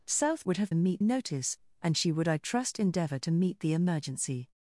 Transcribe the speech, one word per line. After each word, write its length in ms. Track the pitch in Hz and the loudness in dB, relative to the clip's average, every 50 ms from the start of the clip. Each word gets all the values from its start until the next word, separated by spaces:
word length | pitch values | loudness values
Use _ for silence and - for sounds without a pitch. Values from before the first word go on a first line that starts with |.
| _ | _
South 400 | - - - 294 302 320 311 - | -4 -2 0 2 0 0 0 -2
Would 140 | 190 180 | -2 0
have 160 | 185 208 196 165 | 0 0 0 2
meet 300 | 165 175 185 180 - | 2 2 2 2 2
notice, 540 | 208 214 254 262 - - 151 135 131 - - _ - - - _ | 2 2 2 0 -2 -4 -4 -4 -4 -4 -6 _ -14 -20 -16 _
and 140 | - 170 156 | 0 0 0
she 160 | - - 175 | 2 2 0
would, 160 | 156 160 165 170 | 2 2 2 2
I 80 | 156 151 | 0 0
trust, 400 | - - - 240 254 - - - | -2 -2 -2 -2 -2 -2 -2 0
endeavor 400 | 214 185 165 185 170 147 143 131 | 0 0 2 0 -2 0 -2 -4
to 100 | - 170 | -2 0
meet 300 | 165 170 185 185 - - | 2 2 2 0 0 -2
the 120 | - 156 | 0 0
emergency. 760 | 160 165 180 180 170 151 - 143 131 139 - - 131 123 123 _ _ _ _ | 2 2 2 2 0 0 -2 -6 -6 -6 -4 -4 -4 -6 -6 _ _ _ _